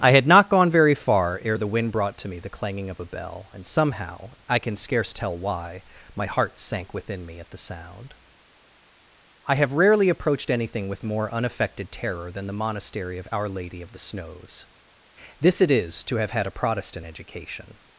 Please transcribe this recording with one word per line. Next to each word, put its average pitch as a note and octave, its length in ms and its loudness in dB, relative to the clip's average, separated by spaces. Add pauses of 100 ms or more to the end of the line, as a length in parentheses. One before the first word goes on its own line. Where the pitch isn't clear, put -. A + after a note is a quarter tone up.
I B2+ 80 8
had C3 140 8
not F#3 240 8
gone F3+ 220 6
very D#3 240 6
far F#2 480 2
ere A2 160 0
the G#2 80 0
wind A2+ 240 0
brought G2+ 280 -2
to - 80 -6
me F2+ 120 -8
the E2+ 100 -12
clanging G2 400 -6
of F2+ 100 -10
a F2+ 60 -8
bell, F2 480 -10
and F#2+ 140 -12
somehow, G#2 680 -2 (140)
I A#2+ 120 2
can G#2+ 160 -4
scarce - 360 0
tell F#2 240 -4
why, F2 460 -6 (320)
my G2+ 100 -4
heart G2+ 320 -2
sank - 380 -4
within F#2 300 -8
me E2+ 160 -14
at - 100 -18
the - 60 -12
sound. F2+ 580 -8 (1300)
I C#3 100 2
have C#3 160 0
rarely G3 360 6
approached D3 420 0
anything A2+ 360 -2
with G2 160 -6
more G#2+ 320 -2
unaffected A#2 560 -4
terror F2+ 400 -6
than G2 160 -8
the G2 60 -6
monastery G#2 680 -4
of F#2 120 -12
Our G#2 180 -2
Lady F2+ 320 -8
of E2+ 120 -14
the F2+ 60 -10
Snows. - 680 -8 (720)
This F3+ 220 6
it D#3+ 80 6
is G2 340 2
to B2+ 120 -2
have G#2+ 160 -2
had G#2+ 140 0
a G2 100 -8
Protestant G#2 500 -2
education. - 720 -14 (200)